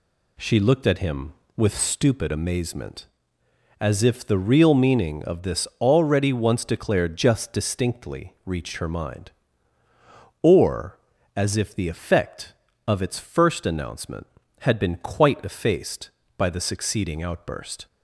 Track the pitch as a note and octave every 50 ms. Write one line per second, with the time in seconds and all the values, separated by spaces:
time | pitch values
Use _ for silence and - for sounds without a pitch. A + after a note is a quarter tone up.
0 | _ _ _ _ _ _ _ - - - A#2+ G#2+ G2+ A2 C3+ - - G#2+ F2+ -
1 | - E2 D2 C2+ C#2 D2+ - _ _ _ _ - A2 G2+ - - - - - _
2 | - C#3+ C3 - - D2 D2+ D#2 E2 F2 F2+ F2+ E2+ D#2+ - C2+ A1 G1+ - -
3 | - _ _ _ _ _ _ _ _ _ _ _ _ _ _ _ G#2+ G#2 G#2+ F#2+
4 | A2+ B2 A#2 - - - G#2+ F#2+ F#2+ G#2 B2+ D#3 E3 D#3+ D3 C3 B2+ C3 C3 A#2+
5 | F#2 D#2 D2+ D2+ - - E2+ E2+ F#2 F#2+ F2 - - - _ _ A#2 B2 D3 E3+
6 | E3 D3 D3 C#3 C#3 C#3 C3 A#2+ A2+ A2+ A#2 A#2+ - - A#2+ - - - G#2+ F#2
7 | F2 E2 D#2+ - - B2 A2 - - - - - - - - - C3 A#2+ A#2 -
8 | - - C#2 C2+ D2 F#2 _ _ _ F#2+ F#2 F2 - - - - F2 E2 E2+ E2+
9 | D#2 C2+ - - F#2+ - _ _ _ _ _ _ _ _ _ _ _ _ _ _
10 | _ - - - - _ _ _ - D#3 F#3 F3 A#2 D#2 C2 A1+ - F#2 - _
11 | _ _ _ _ _ _ _ G#2 G2 G#2 G2+ A2 G2+ - - - F#2 E2 E2 -
12 | - - F#3+ C#3 - - - - - - _ _ _ _ _ _ _ - G#2+ F#2
13 | F#2+ F2 - - - - - - E3+ E3 - - - F#2+ E2 D#2 C#2 A1+ A1 -
14 | - - B1+ G1+ - _ _ _ _ _ _ _ - C#3 A#2 G#2 G#2+ F2+ E2+ -
15 | - - - - D#3 D3 A#2 - - - - - - B2 F#2 C2 - - - -
16 | - - _ _ _ _ _ - - F2+ E2 F2+ - - G2+ - - - - A2
17 | G2 E2 D2+ D#2 E2+ F2 F2 - _ - - - - - - - - _ _ _